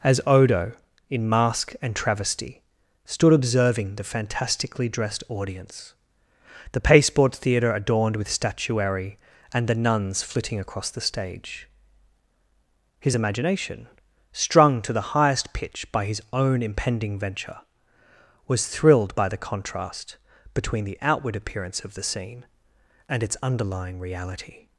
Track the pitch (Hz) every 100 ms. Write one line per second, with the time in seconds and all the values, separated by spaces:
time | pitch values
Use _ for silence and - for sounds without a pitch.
0 | 135 127 - 135 131 95 92 - _ _
1 | _ 127 110 110 117 113 - - 127 104
2 | - 104 98 - - - _ _ _ _
3 | - - 165 156 127 127 123 117 98 104
4 | 101 117 107 - 120 - - - 120 117
5 | 107 - - 107 98 92 87 - - _
6 | _ _ _ _ _ - - 120 - 151
7 | - - 135 - 131 120 117 104 104 110
8 | 110 107 104 - 110 - - 110 98 95
9 | 95 - _ _ _ 120 117 113 117 110
10 | 98 92 - 127 - 107 95 104 - -
11 | - - 95 90 - - - _ _ _
12 | _ _ _ _ _ _ _ _ _ _
13 | 143 120 107 113 156 190 - 110 113 _
14 | _ _ _ - - 165 151 123 - 110
15 | - 147 147 135 - - - - - 110
16 | 101 107 - 127 135 127 110 104 - 117
17 | 107 101 101 92 - - _ _ _ _
18 | _ _ _ _ - 123 - - 156 131
19 | 98 - 98 95 - 101 - 92 92 -
20 | - - _ _ - - - 113 101 -
21 | 143 156 131 101 - 107 90 - 98 98
22 | - 107 95 120 - _ _ _ _ _
23 | - 127 110 - 131 123 101 95 90 92
24 | 92 90 90 92 - - _